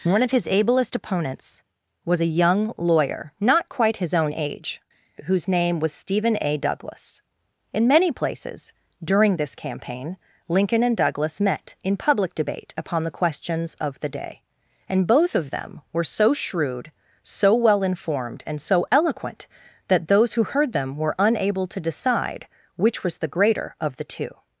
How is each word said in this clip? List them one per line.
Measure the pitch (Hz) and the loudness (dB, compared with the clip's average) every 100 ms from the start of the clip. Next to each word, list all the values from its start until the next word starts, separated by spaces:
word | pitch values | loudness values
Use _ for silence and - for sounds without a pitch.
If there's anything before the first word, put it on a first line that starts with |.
One | 175 202 | 2 2
of | 247 | 4
his | 254 - | 2 2
ablest | 196 208 254 247 | 2 4 2 0
opponents | 226 - 180 147 131 - - _ _ _ _ | -4 -4 -2 -2 -6 -14 -20 _ _ _ _
was | 165 170 | -2 0
a | 170 160 | 2 4
young | 170 196 214 | 4 2 -2
lawyer, | - 170 160 143 - 147 _ | -2 2 4 2 -2 -10 _
not | 208 320 - | 2 2 0
quite | - 220 220 | 0 0 0
his | 170 | 0
own | 170 151 | 0 0
age, | 147 147 - - - _ _ _ - | -2 -4 -6 -10 -12 _ _ _ -14
whose | 147 185 - | -2 -2 2
name | 180 175 170 | 0 2 0
was | 156 | -2
Stephen | - - 202 226 226 | -4 -4 0 0 0
A. | 147 151 | -2 -2
Douglas. | 139 143 - - - - _ _ _ _ _ | -2 -4 -8 -12 -12 -12 _ _ _ _ _
In | - 233 | 0 4
many | 302 359 | 4 4
places, | - 139 - - - - _ _ _ | 0 -4 -4 -10 -10 -16 _ _ _
during | 156 196 214 170 | 0 2 4 2
this | 147 | -4
campaign, | - 143 123 - 123 139 190 _ _ - | -6 -10 -8 -8 -8 -8 -10 _ _ -2
Lincoln | 180 196 226 | 0 2 2
and | 240 226 | 2 2
Douglas | 147 143 156 - | 0 0 -4 0
met | 202 151 - - | 0 0 -8 -6
in | 185 202 | -2 0
public | - 233 185 | 2 2 0
debate | - 143 - - | -2 -4 -4 -8
upon | - - 170 | -10 -4 -2
the | 160 | -2
questions | - 170 - - 165 165 | 0 -2 -2 -4 -4 -4
of | - 151 139 | -4 -6 -4
the | 147 | -8
day. | - - - _ _ _ _ _ | -6 -10 -12 _ _ _ _ _
And | 190 | 0
both | 175 254 349 | 4 4 4
of | 180 147 | 0 -2
them | - - - _ | -8 -8 -16 _
were | 170 | -4
so | 165 - 214 | -2 2 2
shrewd, | 285 - 175 139 123 - _ _ _ | 2 -2 -2 -2 -4 -10 _ _ _
so | - - 196 | -12 2 4
well | 233 226 208 | 6 4 4
informed, | 190 185 - 143 120 120 - | 2 -2 -4 -4 -4 -8 -8
and | 151 | -6
so | - 180 - | 0 0 4
eloquent, | 294 339 - 120 - - _ - _ - | 2 2 -2 -8 -10 -18 _ -20 _ 0
that | 180 165 | 0 4
those | 202 240 | 4 4
who | 233 | 2
heard | 214 277 294 | 0 0 0
them | 170 135 143 | 0 -4 -2
were | 156 - | -2 2
unable | 208 233 196 190 185 | 2 2 0 -2 -4
to | 190 | -2
decide | 160 - - 220 123 - - _ _ | -4 -2 -2 0 -2 -8 -14 _ _
which | - 214 - | 0 0 2
was | 175 - | -6 -4
the | 151 | -6
greater | 165 214 214 - - | 0 2 2 -4 -4
of | 156 131 | -6 -4
the | 151 | -8
two. | - 147 - _ _ | -6 -6 -8 _ _